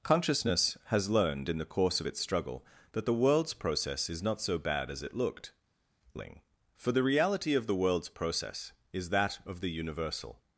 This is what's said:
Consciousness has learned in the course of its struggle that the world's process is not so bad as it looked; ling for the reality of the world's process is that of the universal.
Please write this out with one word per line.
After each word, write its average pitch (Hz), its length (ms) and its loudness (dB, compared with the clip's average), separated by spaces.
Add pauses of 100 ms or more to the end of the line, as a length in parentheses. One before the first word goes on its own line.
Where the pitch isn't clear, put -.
Consciousness 156 800 2
has 101 240 2
learned 78 380 2
in 82 100 0
the 80 80 -2
course 92 360 2
of 78 60 -4
its - 160 -4
struggle 71 440 -4 (260)
that 110 120 -4
the 120 100 2
world's 143 400 4
process 76 540 -2
is 85 140 -6
not 107 180 -2
so 90 180 0
bad 73 320 -2
as 69 120 -6
it 71 120 -8
looked; - 380 -4 (640)
ling 50 260 -12 (360)
for 123 160 -2
the 127 100 4
reality 156 500 2
of 120 140 2
the 104 80 2
world's 90 340 2
process - 640 -6 (200)
is 90 160 -4
that 98 360 0
of 90 160 -10
the 90 100 -2
universal. 80 680 -6 (180)